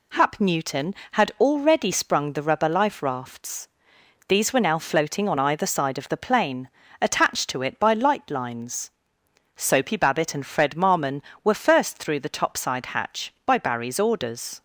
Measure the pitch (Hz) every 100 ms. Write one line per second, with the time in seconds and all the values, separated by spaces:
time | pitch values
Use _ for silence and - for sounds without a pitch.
0 | _ - 247 - 196 165 - 143 156 -
1 | - - 208 - 262 294 285 320 202 -
2 | - 156 147 143 147 151 160 175 208 -
3 | 139 127 127 - - - - _ _ _
4 | _ _ _ 196 220 262 185 160 - 165
5 | 151 - 202 147 139 151 190 - 139 131
6 | - 156 - 247 160 127 127 _ _ -
7 | 220 - 320 - - 139 131 - 214 220
8 | 277 - - 139 123 120 120 - - _
9 | _ _ _ _ _ - - 135 135 208
10 | 147 135 160 147 135 - 147 147 190 180
11 | 139 143 - - 208 208 - 320 - -
12 | - 147 147 - - - - 127 - 123
13 | - - - _ - 254 135 117 120 127
14 | 220 226 120 117 - -